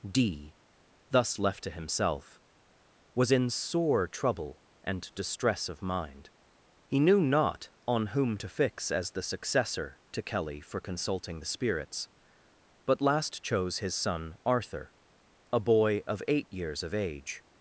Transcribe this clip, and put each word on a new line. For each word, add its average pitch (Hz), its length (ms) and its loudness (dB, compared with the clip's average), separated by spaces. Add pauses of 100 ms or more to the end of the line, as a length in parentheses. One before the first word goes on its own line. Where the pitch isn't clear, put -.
Dee, 90 460 0 (540)
thus 127 280 2
left 98 260 0
to 90 80 -6
himself, 80 680 -2 (760)
was 123 160 4
in 127 180 6
sore 139 580 2
trouble 87 540 -2 (220)
and 92 320 -4
distress - 520 -2
of 87 140 -10
mind. 80 480 -4 (580)
He 135 120 0
knew 180 220 6
not 135 500 2 (160)
on 113 200 2
whom 117 300 0
to 98 100 -8
fix - 440 -2
as 87 200 0
the 92 120 -4
successor - 800 -2 (120)
to - 80 -4
Kelly 76 400 -4
for - 180 -8
consulting 90 640 -4
the 76 60 -12
spirits; 85 640 -4 (760)
but 131 160 2
last 143 420 0
chose 92 360 0
his 95 160 -4
son 82 500 -4
Arthur, 113 480 -2 (600)
a 117 80 2
boy 107 460 4
of 104 220 -4
eight 147 240 0
years 82 300 -4
of 85 100 -6
age. 85 500 -4 (180)